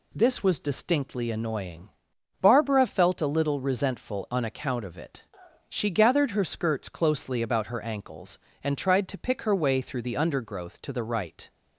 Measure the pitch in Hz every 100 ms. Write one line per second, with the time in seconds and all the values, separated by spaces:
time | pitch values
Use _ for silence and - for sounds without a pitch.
0 | _ 147 240 - 190 170 143 131 - 160
1 | 135 123 117 110 113 110 92 82 95 _
2 | _ _ _ _ 190 262 277 269 254 -
3 | 175 180 143 156 151 143 135 123 139 123
4 | - 101 - 123 113 - 147 123 101 82
5 | - - _ - - _ _ - 208 175
6 | 214 269 277 202 185 - 170 143 - -
7 | 160 151 - 123 113 117 107 117 113 107
8 | - 80 95 - _ _ 143 139 190 190
9 | 190 - - 262 220 196 143 135 - 127
10 | 120 110 165 139 113 98 87 - - 123
11 | 113 117 87 - - _ _